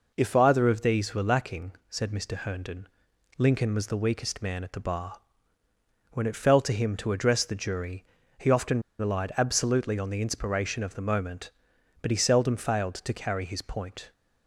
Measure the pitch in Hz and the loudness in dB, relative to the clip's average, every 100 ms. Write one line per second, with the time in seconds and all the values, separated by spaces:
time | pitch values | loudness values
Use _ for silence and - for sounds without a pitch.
0 | _ - 127 127 131 131 120 110 120 110 | _ -2 2 6 6 8 4 4 2 2
1 | 104 107 101 131 - 90 90 - _ - | 0 -2 2 0 -2 -10 -10 -14 _ -6
2 | 107 104 - 98 - 92 92 90 95 _ | -4 -4 -6 -8 -6 -8 -8 -10 -14 _
3 | _ _ _ - 131 127 113 107 104 104 | _ _ _ 0 2 4 0 0 -2 -2
4 | 110 113 - - 98 90 92 - 90 87 | 0 -2 -6 -6 -6 -6 -8 -8 -4 -4
5 | 87 - _ _ _ _ _ _ _ _ | -6 -14 _ _ _ _ _ _ _ _
6 | _ 120 113 - 139 139 - 104 113 101 | _ -2 -2 2 6 6 4 0 0 -2
7 | 110 98 120 120 - 104 - 92 90 92 | -2 2 2 2 0 -4 -4 -4 -6 -10
8 | _ _ _ _ 131 127 - 123 - - | _ _ _ _ 2 2 2 -2 -2 -4
9 | 104 95 95 - 127 - 120 127 120 107 | -2 0 -2 0 0 0 2 0 0 -4
10 | 98 101 110 - 104 98 98 - 98 - | -2 -2 -4 -4 -2 -2 -2 -4 -6 -4
11 | 98 104 90 87 - _ _ _ _ _ | -2 0 -2 -10 -14 _ _ _ _ _
12 | 113 110 - 123 127 117 - 107 95 - | -2 0 4 4 4 0 0 -2 -2 -6
13 | - - - 98 87 101 - 110 92 - | -8 -6 -4 -4 -4 -8 -8 -8 -8 -12
14 | - _ _ _ | -20 _ _ _